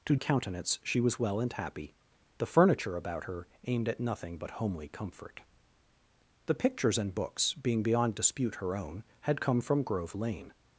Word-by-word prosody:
To 150 - +4
countenance, 120 - 0
she 120 - +1
was 120 0 +2
well 105 -2 0
and 120 -1 -1
happy. 75 0 -8 0.4
The - - -1
furniture - - +6
about - - -5
her 90 -1 -8 0.2
aimed 120 -2 0
at 115 - -2
nothing 100 -8 -4
but - - -9
homely 90 -10 -4
comfort; - - -11 1.0
the 160 - +3
pictures 255 - +2
and 100 -4 -2
books, - - +1
being 120 -6 0
beyond 115 0 +3
dispute 115 +1 +3
her 95 -1 -4
own, 100 +2 -8 0.2
had 150 -1 0
come 125 -3 +3
from 145 +3 +2
Grove 85 -7 -4
Lane. 110 -3 -5
115 Hz, 175 wpm, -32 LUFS, 95-125 Hz, 1.0 s, furniture